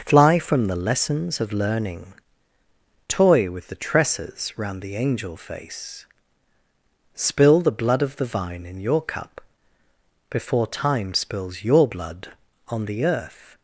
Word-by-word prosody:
Fly 150 Hz, +3 st, +8 dB
from 145 Hz, -7 st, 0 dB
the 95 Hz, -2 st, -2 dB
lessons 145 Hz, -, -1 dB
of 110 Hz, -2 st, -4 dB
learning, 100 Hz, -3 st, -3 dB, 0.9 s
toy 180 Hz, -, +5 dB
with 90 Hz, -1 st, -11 dB
the -, -, -10 dB
tresses -, -, 0 dB
round 100 Hz, -3 st, -7 dB
the 100 Hz, 0 st, -9 dB
angel 115 Hz, -9 st, -3 dB
face, -, -, -12 dB, 1.1 s
spill 145 Hz, +4 st, +6 dB
the 140 Hz, -10 st, 0 dB
blood 125 Hz, +4 st, +1 dB
of 140 Hz, -1 st, -1 dB
the 135 Hz, -, -3 dB
vine 90 Hz, -6 st, -7 dB
in 95 Hz, +2 st, -13 dB
your 145 Hz, +10 st, +1 dB
cup -, -, -9 dB, 0.9 s
before 120 Hz, -2 st, -1 dB
time 115 Hz, -6 st, -2 dB
spills 95 Hz, -1 st, -3 dB
your 150 Hz, +7 st, +6 dB
blood 90 Hz, -5 st, -10 dB, 0.4 s
on 115 Hz, -2 st, -4 dB
the 105 Hz, 0 st, -3 dB
earth. -, -, -4 dB
110 Hz, 135 wpm, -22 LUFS, 95-140 Hz, 1.1 s, Fly